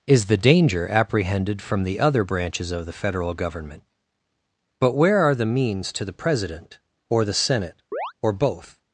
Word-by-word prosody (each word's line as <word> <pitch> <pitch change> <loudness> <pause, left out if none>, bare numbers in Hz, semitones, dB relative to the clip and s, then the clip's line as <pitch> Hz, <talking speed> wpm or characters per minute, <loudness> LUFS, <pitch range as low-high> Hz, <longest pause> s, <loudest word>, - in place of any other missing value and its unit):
Is 135 -7 +6
the 110 +2 +3
danger 130 - +5
apprehended 105 -2 0
from 100 -1 -3
the 95 +3 -4
other 140 -7 +3
branches 90 -1 -4
of 85 -1 -6
the 85 - -10
federal 90 -4 -4
government? 85 -3 -8 1.0
But 125 -1 +3
where 180 +8 +5
are 145 -6 +4
the 115 -3 -2
means 110 -6 -2
to - - -4
the 95 - -9
President, 100 - -4 0.3
or 115 -1 +2
the 100 -2 -3
Senate, - - 0 0.4
or 110 - +1
both? 95 - -3
105 Hz, 170 wpm, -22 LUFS, 90-125 Hz, 1.0 s, Is